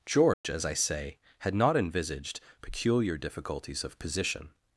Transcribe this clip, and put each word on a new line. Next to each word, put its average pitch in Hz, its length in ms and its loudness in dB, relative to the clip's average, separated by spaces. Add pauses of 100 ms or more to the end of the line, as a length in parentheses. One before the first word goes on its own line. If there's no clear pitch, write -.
George, 147 440 4
as 82 160 -4
I 73 80 -2
say, 73 440 -2 (220)
had 95 160 -2
not 131 220 4
envisaged 80 640 -2 (200)
peculiar 117 560 2
difficulties 73 680 -6
of - 140 -10
position. 82 520 -4 (280)